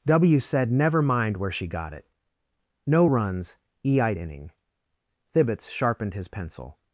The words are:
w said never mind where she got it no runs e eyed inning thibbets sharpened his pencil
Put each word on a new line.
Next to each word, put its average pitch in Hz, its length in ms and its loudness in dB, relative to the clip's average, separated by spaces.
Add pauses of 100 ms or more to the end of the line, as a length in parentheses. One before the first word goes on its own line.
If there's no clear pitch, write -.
w 160 340 6
said 127 320 0
never 151 320 2
mind 117 340 0
where 95 140 -2
she 92 160 -6
got 82 260 -8
it - 140 -16 (800)
no 165 180 4
runs 101 540 0 (260)
e 135 160 2
eyed 110 180 0
inning 78 360 -12 (840)
thibbets 117 360 0
sharpened 113 440 -4
his 92 140 -8
pencil 73 500 -12 (160)